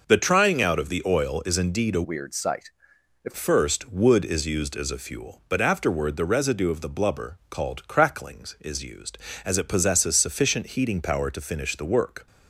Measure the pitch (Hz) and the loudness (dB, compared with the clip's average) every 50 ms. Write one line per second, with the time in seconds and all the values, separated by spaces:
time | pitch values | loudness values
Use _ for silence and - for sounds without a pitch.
0 | _ - 220 - - - 180 190 208 202 185 - - 90 82 78 71 78 87 87 | _ 4 4 4 6 2 4 4 4 4 4 2 2 2 2 0 -2 -2 -4 -2
1 | - 95 90 85 - 69 69 85 - 92 87 92 90 90 87 113 117 110 92 85 | 0 2 2 2 2 0 -2 -4 -2 -2 0 0 0 0 0 0 -2 0 0 -2
2 | 87 87 82 73 71 69 - - - 92 69 - _ - _ _ _ _ _ _ | -2 -2 -6 -8 -8 -8 -8 -4 -2 -2 -4 -4 _ -18 _ _ _ _ _ _
3 | _ _ _ _ _ - - - - - 165 120 76 73 - - - - 92 92 | _ _ _ _ _ -12 -10 -6 0 2 4 4 4 2 0 -4 -6 -8 0 4
4 | 107 127 123 104 90 - 82 80 76 80 78 78 76 71 - - 71 69 71 - | 6 8 8 6 4 0 -4 -2 -2 -2 -2 -2 -2 -4 -6 -6 -6 -6 -6 -8
5 | - - 62 55 55 57 - _ _ _ 92 92 110 151 190 185 - 131 90 76 | -10 -12 -12 -12 -12 -16 -18 _ _ _ -2 0 2 0 0 2 0 0 0 2
6 | 76 76 76 78 85 82 110 135 143 135 123 98 95 85 80 76 82 76 71 87 | -2 -2 -2 -2 0 2 2 2 2 0 0 0 0 0 0 -2 -6 -8 -4 0
7 | 101 101 80 62 58 58 - _ _ _ - - 76 64 65 - - - - 151 | 0 0 0 -2 -10 -12 -14 _ _ _ -6 -6 -4 -4 -6 -10 -14 -2 4 4
8 | 156 147 - - - 73 - - - - - _ - 78 73 71 71 62 52 50 | 4 4 2 -8 -14 -14 -14 -14 -16 -18 -18 _ -10 -8 -8 -8 -8 -10 -14 -14
9 | - - - - - - - - - 98 95 95 87 - - 95 90 98 90 - | -16 -16 -16 -14 -14 -14 -14 -8 -4 -2 -2 -2 0 0 0 2 2 4 2 2
10 | - 85 78 - - - - - 143 131 - 123 95 - - 131 131 120 101 87 | 2 2 2 2 2 0 2 0 0 2 2 -4 -6 -4 -2 -2 0 0 0 -2
11 | 73 - 73 71 71 69 - - - - 87 76 67 - - - 73 82 110 123 | -2 -2 0 0 -2 -2 -4 -6 -6 -6 -6 -4 -4 -6 -6 -6 -4 0 0 0
12 | - - _ - - _ _ _ _ | 0 0 _ -20 -20 _ _ _ _